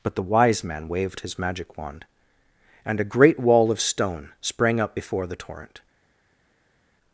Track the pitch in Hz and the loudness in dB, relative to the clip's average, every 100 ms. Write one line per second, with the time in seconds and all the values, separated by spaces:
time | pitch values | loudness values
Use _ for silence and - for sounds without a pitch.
0 | 107 107 92 110 120 107 95 76 80 87 | -2 -2 2 6 6 6 -2 -6 -4 -2
1 | 95 - 92 - 90 90 82 - 76 76 | -2 -4 -10 -4 -2 -4 -8 -10 -10 -10
2 | - _ _ _ _ _ _ - - 107 | -18 _ _ _ _ _ _ -12 -4 -2
3 | 104 120 147 - 120 117 113 110 - - | 0 2 2 2 4 4 4 0 -2 -2
4 | 101 82 73 - - - 117 117 107 - | -4 -4 -12 -12 -12 0 2 2 -2 -4
5 | - 98 92 87 - 80 - - _ _ | -6 -6 -4 -8 -12 -14 -16 -20 _ _
6 | _ _ _ _ _ _ _ _ _ _ | _ _ _ _ _ _ _ _ _ _
7 | _ | _